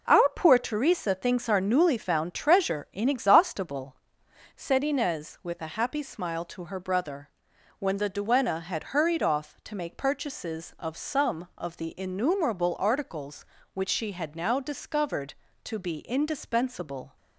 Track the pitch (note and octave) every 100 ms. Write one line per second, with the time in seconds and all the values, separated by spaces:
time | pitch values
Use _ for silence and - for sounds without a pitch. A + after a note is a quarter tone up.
0 | - D#4+ C#5 - E4+ B3 - G#3+ C#4+ F4+
1 | G#3+ F#3 B3 B3 - G3+ G3 B3+ F4 A#3
2 | - D#3+ E3+ - - F#4 - D3+ - -
3 | A#3 C#4 G3+ A#3+ F#4 - F3+ C#3 C3+ _
4 | _ _ _ - - - - C4 D4+ C#4+
5 | G3 D#3+ D3+ - F3 F3 D#3 A3 A#3 G3+
6 | F#3 - F3 E3 F3 - E3+ F#3 F3+ F#3
7 | F3 C#3+ C#3+ _ _ _ _ _ G3 G3
8 | G#3 G3+ G3+ B3 A#3 E3 E3 E3+ - C#4
9 | E4 E4+ F#3+ D3+ - _ - G#3 E3+ -
10 | C4+ C#4 D4 - F3 D#3+ - - D#3+ D#3+
11 | - C4+ C#4+ E3 F3+ - F3 - E3 -
12 | F#3+ F#3 C4 G4+ D4 F3+ F3 F3 G3+ C#4
13 | - D#3+ C#3+ - - - _ - F#3+ -
14 | G#3+ F3+ D#3 D#3+ F3 C4 C4+ C#4 - D4+
15 | D4 D#3 C#3 - _ _ - G#3+ F3+ D#3
16 | - C4 D4 D4+ - A#3 B3+ - E3+ C3+
17 | C3+ _ _